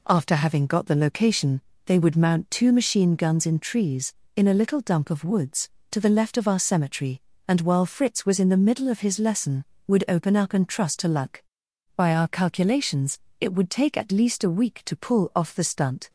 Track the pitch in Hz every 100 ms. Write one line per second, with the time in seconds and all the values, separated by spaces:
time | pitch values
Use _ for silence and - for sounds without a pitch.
0 | - 175 - 151 156 147 139 170 - 147
1 | 151 - 226 - 147 135 _ _ - 185
2 | 165 160 165 165 - - 247 247 - 208
3 | 180 165 160 160 165 160 - 240 180 131
4 | 135 - _ - 202 196 220 302 220 165
5 | 147 147 160 214 139 - - - _ 214
6 | 208 208 220 247 208 190 - 180 139 -
7 | 135 131 _ _ - 180 170 180 180 -
8 | 262 - 196 190 185 190 196 247 262 226
9 | 202 190 220 208 - 135 - _ - 196
10 | 185 175 190 208 196 196 180 - 165 -
11 | 175 151 131 - _ _ _ _ _ -
12 | 175 165 165 - 180 - 185 277 - 143
13 | 139 - - _ 196 185 180 - 294 -
14 | 220 196 240 - 190 170 240 - - 151
15 | - 240 170 - 165 - 170 - 139 131
16 | -